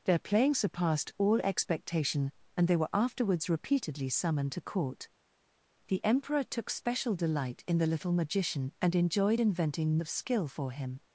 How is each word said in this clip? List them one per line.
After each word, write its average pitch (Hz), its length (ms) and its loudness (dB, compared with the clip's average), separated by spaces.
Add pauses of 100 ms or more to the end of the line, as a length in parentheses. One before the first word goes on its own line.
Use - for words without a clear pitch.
Their 170 140 4
playing 262 360 2
surpassed 170 600 0
all 208 240 2
expectation, 156 880 -2 (260)
and 175 100 4
they 180 80 4
were 160 180 0
afterwards 202 560 0
repeatedly 156 600 -2
summoned 143 440 0
to - 80 -6
court. - 480 -4 (800)
The - 160 -2
Emperor 269 400 0
took - 260 -6
special 240 460 -2
delight 151 520 -2
in 170 100 2
the 165 80 4
"little 160 280 0
magician" 165 680 -2
and 180 140 2
enjoyed 196 460 2
inventing 160 600 2
of 165 80 -6
skill 208 400 -2
for 135 220 -4
him. 131 300 -6 (140)